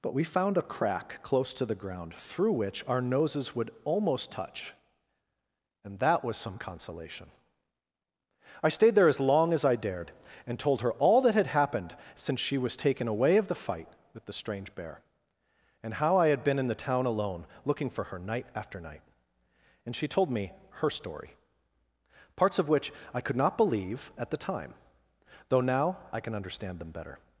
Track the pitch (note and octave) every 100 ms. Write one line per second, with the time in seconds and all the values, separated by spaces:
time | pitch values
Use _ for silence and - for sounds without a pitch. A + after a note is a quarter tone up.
0 | - C3 D#3+ F#3 G3 F#3 - - G#2+ F#2
1 | - - - C3 - - A#2 G2 G2 F2+
2 | E2 - - - G#3+ D3 G2 - - B2+
3 | B2 C3 D#3 C#3+ B2+ A#2+ A2+ - C#3+ F#3
4 | G3+ B2+ - - F#2 - - - _ _
5 | _ _ _ _ _ _ _ _ G2+ G2
6 | C3+ E3+ A#2+ A2 G#2+ F#2 - F2 - E2
7 | D#2+ - D#2+ _ _ _ _ _ _ _
8 | _ _ _ _ - - D#3 - A3 G#3
9 | E3+ C#3 C3+ D3 E3 D#3+ C3+ A#2+ G#2 F2+
10 | E2+ - - - - A#2+ D3 C3+ A#2+ -
11 | D3+ A#3 B3+ G#3+ D3+ D3+ C#3+ A2 E2+ -
12 | - - - C3 - C#3 B2 - C#3+ C3
13 | A#2 G#2+ C3+ G3 F#3+ F3+ - E2+ E2 -
14 | _ A2+ - - - G2+ F#2+ - E2 D2
15 | _ _ _ _ _ _ _ _ A2+ A2
16 | D3+ F#3 D#3+ C#3 C#3+ C#3 B2+ A2 - B2+
17 | B2+ G#2+ G#2 F2 E2 - C#3 C#3+ C3 -
18 | F#2+ F#2 F#2 A#2+ - G#2+ - F#2+ D#2+ D2
19 | _ _ _ _ _ _ _ _ - A#2+
20 | D3 - F3 A#2 G2 - - - D3+ -
21 | - D2 - - _ _ _ _ _ _
22 | _ - - - F#3+ - D3+ D3 - -
23 | - B2 - B2 D3 - G#3+ A2 F#2 A#2+
24 | - - B2 D#3 - D3+ D2 - _ _
25 | _ _ _ - _ B2+ B2+ C3 D#3+ F3+
26 | - A2+ A2+ A2 F#2+ - G2 F2 D#2+ E2
27 | D#2+ C2+ _ _